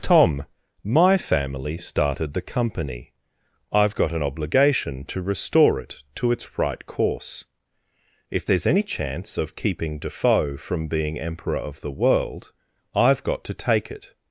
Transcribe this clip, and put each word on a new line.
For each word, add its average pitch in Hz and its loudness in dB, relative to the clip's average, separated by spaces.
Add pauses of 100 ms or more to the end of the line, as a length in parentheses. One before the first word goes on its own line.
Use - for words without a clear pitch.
Tom, 95 4 (380)
my 165 4
family 69 -2
started 73 0
the 90 -2
Company. 80 -4 (580)
I've 104 4
got 82 2
an 82 0
obligation 76 0
to - -6
restore 98 2
it - -12 (140)
to 120 0
its - -6
right 71 -2
course. - -2 (880)
If 90 -2
there's 92 2
any 170 2
chance - -4
of 80 -4
keeping 78 -2
Defoe 78 0
from 80 -4
being 76 -2
emperor 80 -4
of 71 -8
the 76 -6
world, 78 -2 (440)
I've 123 4
got - -2
to 101 -6
take 110 -2
it. - -14 (160)